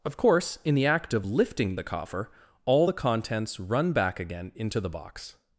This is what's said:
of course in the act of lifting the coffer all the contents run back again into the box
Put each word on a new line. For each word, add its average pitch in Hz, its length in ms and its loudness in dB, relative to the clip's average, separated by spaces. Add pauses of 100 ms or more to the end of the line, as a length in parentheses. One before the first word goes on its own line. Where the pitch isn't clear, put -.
of 147 140 -8
course 180 480 4
in 151 80 4
the 139 140 4
act 156 260 0
of 101 140 0
lifting 107 500 0
the 90 100 -6
coffer 90 460 -6 (360)
all 143 200 6
the 185 100 2
contents 110 680 -2
run 131 320 0
back 95 260 0
again 87 360 -8
into 110 260 -4
the 92 80 -4
box 80 480 -12 (220)